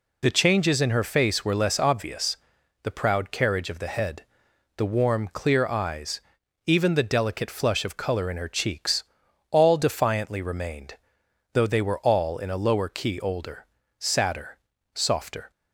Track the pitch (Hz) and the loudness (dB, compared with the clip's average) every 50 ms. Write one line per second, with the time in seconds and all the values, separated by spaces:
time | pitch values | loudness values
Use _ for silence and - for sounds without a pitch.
0 | _ _ _ _ - 131 - - - 175 190 196 160 165 147 131 147 123 113 120 | _ _ _ _ 0 2 2 6 4 6 6 6 4 2 2 2 2 2 2 0
1 | 107 - - 151 131 110 98 - - 107 101 104 107 101 - - - 143 139 107 | 0 2 2 2 2 2 0 0 -2 0 2 2 2 0 2 2 2 2 0 0
2 | - - - - - - - _ _ _ _ _ _ _ _ _ - 110 - - | -4 -10 -8 -6 -6 -6 -6 _ _ _ _ _ _ _ _ _ -8 -8 -6 0
3 | - 113 101 98 95 - - - 131 110 98 92 90 - 85 82 101 87 - - | 0 2 2 2 -2 -4 -2 0 0 2 2 0 -4 -6 -8 -8 -8 -6 -4 -4
4 | 110 87 78 - - _ _ _ _ _ _ _ _ _ _ - 110 101 104 120 | -4 -4 -6 -12 -18 _ _ _ _ _ _ _ _ _ _ -2 -2 0 2 2
5 | 123 123 117 110 110 95 _ - - 147 139 131 127 - 117 110 98 85 78 78 | 2 2 2 0 -2 -6 _ -2 0 2 2 4 2 0 0 -2 -2 -4 -6 -8
6 | 73 - - - _ _ _ _ _ _ _ _ _ - 160 170 170 180 170 151 | -8 -10 -10 -10 _ _ _ _ _ _ _ _ _ 2 2 4 4 2 2 2
7 | 131 107 127 117 113 110 - - 120 - - - - 120 98 - - 98 - - | 0 2 0 0 0 0 -2 -4 -8 -8 -4 0 0 0 0 0 -4 -6 -8 -6
8 | - - 123 107 92 90 90 85 87 85 - - - 113 85 73 _ - - - | -2 -2 0 0 0 -2 -4 -6 -6 -6 -6 -4 -4 -4 -4 -4 _ -2 -2 -2
9 | - _ _ _ _ _ _ _ _ _ - 156 160 165 170 156 147 147 - - | -4 _ _ _ _ _ _ _ _ _ 4 4 6 6 4 2 0 -2 0 0
10 | 127 113 110 107 104 - 104 98 90 90 87 87 87 85 78 73 69 69 - _ | 0 0 2 0 -2 -4 -6 -6 -4 -4 -4 -4 -4 -6 -6 -10 -14 -18 -20 _
11 | _ _ _ _ _ _ _ _ _ _ _ 127 117 110 123 110 104 98 101 - | _ _ _ _ _ _ _ _ _ _ _ 2 2 4 2 0 0 0 -4 0
12 | - 123 110 95 82 80 85 - 101 92 95 92 101 113 113 104 95 87 _ - | 2 2 4 4 2 -2 -4 -6 -6 -4 -4 0 2 2 2 2 0 -4 _ -4
13 | - 117 92 - - 98 92 90 85 82 76 - - _ _ _ _ _ _ _ | -4 -4 -4 -2 -4 -4 -4 -4 -8 -10 -14 -16 -18 _ _ _ _ _ _ _
14 | - - - - 104 90 82 73 - - - _ _ _ _ _ _ _ _ - | -4 0 0 2 0 0 -2 -6 -10 -14 -20 _ _ _ _ _ _ _ _ -4
15 | - - 110 80 - - - - - - _ _ _ _ | 0 0 0 0 0 -6 -12 -14 -14 -14 _ _ _ _